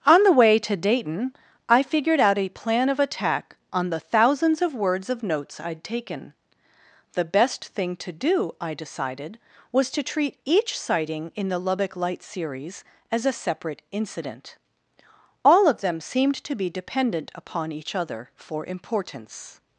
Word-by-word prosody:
On 355 +5 +9
the 400 - +8
way 225 -8 +8
to 210 -1 -2
Dayton 215 +3 -1 0.4
I 240 +3 +8
figured 315 +2 +1
out 200 -4 +5
a 190 -1 -3
plan 235 +4 +1
of 275 +1 -1
attack 280 -1 -1 0.2
on 180 -2 -1
the 165 - -2
thousands 275 - +3
of 350 -4 0
words 190 -2 -1
of 245 -2 -3
notes 155 -9 -4
I'd 165 -1 -8
taken. 235 +1 -7 0.8
The 175 - 0
best 205 +10 +2
thing 180 -3 -4
to 180 - -8
do, 355 - 0
I 165 -2 -5
decided, 145 - -7 0.3
was 260 +1 +2
to 295 - -2
treat 290 +1 -2
each 400 - +2
sighting 160 0 -2
in 200 -2 -3
the 180 -1 -1
Lubbock 190 +1 -2
Light 180 0 -3
series 160 -2 -8 0.3
as 230 +3 0
a 270 - +2
separate 160 - -5
incident. 210 +1 -7 0.9
All 380 0 +9
of 255 - +2
them 175 -4 -1
seemed 265 - +1
to 285 - -4
be 190 -4 -2
dependent 185 - -2
upon 165 -1 -6
each 155 +3 -7
other 155 - -5
for 155 0 -8
importance. 185 - -7
200 Hz, 165 wpm, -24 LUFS, 170-260 Hz, 0.9 s, On